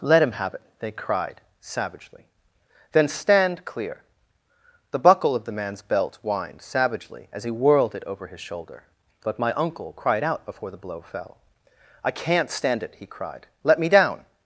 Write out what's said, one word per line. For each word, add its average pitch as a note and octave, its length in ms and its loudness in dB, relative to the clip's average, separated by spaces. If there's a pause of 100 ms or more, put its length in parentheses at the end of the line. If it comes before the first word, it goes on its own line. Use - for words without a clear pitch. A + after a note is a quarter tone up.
"Let D#3+ 200 8
him C3 80 2
have G2 240 -6
it," - 80 -14 (160)
they A2 120 -6
cried, - 500 -4 (180)
savagely. - 640 -8 (680)
"Then D3+ 160 4
stand F#3+ 580 2
clear!" - 360 -8 (880)
The C#3 100 -4
buckle E3 360 6
of A2 80 -4
the A2+ 80 -8
man's G2+ 320 -6
belt G2 400 0
whined F#2+ 400 -6
savagely - 680 -4
as G#2 120 -10
he A#2 80 -6
whirled B2+ 420 4
it G2 120 -8
over F#2+ 200 -8
his E2+ 160 -16
shoulder. E2 440 -12 (360)
But A2 160 -4
my A#2 160 0
uncle C#3+ 400 -4
cried A#2 300 0
out D#3+ 200 -4
before G2+ 280 -10
the F#2 120 -18
blow E2+ 180 -10
fell. - 360 -12 (680)
"I C3 60 0
can't E3 400 -2
stand B2 320 -2
it!" - 140 -10
he - 100 -14
cried. D#2 400 -12 (180)
"Let D3+ 140 6
me E3 120 -2
down!" F3+ 360 4 (200)